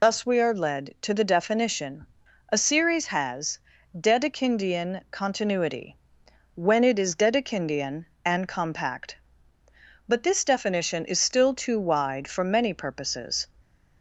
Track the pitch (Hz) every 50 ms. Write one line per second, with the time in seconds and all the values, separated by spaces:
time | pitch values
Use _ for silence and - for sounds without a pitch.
0 | 214 226 220 - - 247 247 240 233 233 226 190 165 151 143 139 143 - - _
1 | - - 202 208 214 190 185 175 - - 214 220 233 214 - - 147 135 139 156
2 | - _ _ _ _ _ _ _ _ - - 208 - - 285 311 330 339 339 320
3 | - - 202 156 139 127 123 135 156 - - _ _ _ _ _ _ _ - 170
4 | - 214 226 247 269 302 - - 269 254 240 214 196 185 175 175 170 180 190 185
5 | - _ - - 196 196 196 - 220 208 196 185 170 147 139 117 - - - _
6 | _ _ - _ _ - _ _ _ _ _ - 170 196 220 233 240 254 240 202
7 | 190 185 - - 208 226 233 277 262 - 233 196 170 156 151 143 139 135 143 160
8 | 170 _ _ _ _ 175 175 180 190 - - 190 170 160 151 - 156 131 123 -
9 | - - - _ _ _ _ _ _ _ _ _ _ _ _ _ - - - _
10 | _ - 240 233 - 339 392 - - - 262 247 - 208 185 175 165 - - 170
11 | 160 - 185 - - - - 254 254 269 262 - - - 233 214 190 170 156 147
12 | 139 135 135 135 139 - - - 180 185 202 226 240 214 170 - - 139 127 -
13 | 135 - - 127 117 - - - - _ _ - _ _ _ _ _ _ _ _